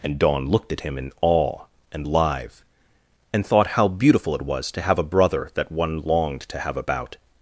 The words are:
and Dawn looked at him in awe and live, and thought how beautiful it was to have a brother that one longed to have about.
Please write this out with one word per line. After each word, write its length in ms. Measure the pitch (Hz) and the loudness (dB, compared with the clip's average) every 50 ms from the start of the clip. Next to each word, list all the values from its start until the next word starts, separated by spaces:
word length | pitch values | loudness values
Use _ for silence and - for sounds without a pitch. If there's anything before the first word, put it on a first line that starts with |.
| - | -4
and 160 | 80 71 71 | -4 0 2
Dawn 300 | 85 78 71 69 67 69 | 2 2 2 0 0 0
looked 220 | 95 117 - _ | -2 -2 -2 _
at 100 | 78 - | -8 -8
him 160 | - 76 69 | -6 -8 -8
in 140 | 65 65 67 - _ | -8 -10 -10 -4 _
awe 440 | - 85 85 82 76 65 - - - _ _ _ _ _ | 2 4 4 4 2 0 -4 -10 -16 _ _ _ _ _
and 160 | - 76 73 | -10 -8 -6
live, 600 | 73 76 82 80 78 71 65 60 - - _ _ _ _ _ _ _ _ _ _ _ _ _ _ _ - | 0 2 2 2 2 -2 -6 -8 -12 -16 _ _ _ _ _ _ _ _ _ _ _ _ _ _ _ -4
and 120 | 104 98 | -4 -2
thought 220 | - 117 107 104 | 4 4 4 4
how 200 | - - 120 107 | 4 2 2 2
beautiful 480 | 98 92 95 120 147 143 - - 82 73 | 2 2 4 4 4 4 4 2 -2 -4
it 60 | 69 | -4
was 300 | 69 69 69 65 - - | -4 -4 -6 -6 -6 -8
to 100 | - - | -8 -6
have 180 | 85 90 92 | 0 0 0
a 60 | 90 82 | 0 0
brother 460 | 76 85 95 92 87 80 71 - - _ | 0 4 4 4 4 2 -4 -6 -6 _
that 180 | - 73 - | -6 -6 -4
one 300 | 80 80 82 80 80 80 | -2 -2 -2 -2 -2 -4
longed 400 | 76 80 80 82 80 73 69 67 | -2 0 0 0 0 -2 -6 -10
to 180 | - - - 73 | -12 -12 -12 -8
have 180 | - 76 69 | -8 -6 -6
about. 400 | 67 67 - 69 64 60 - - _ _ _ _ _ | -6 -4 -4 -4 -6 -6 -12 -16 _ _ _ _ _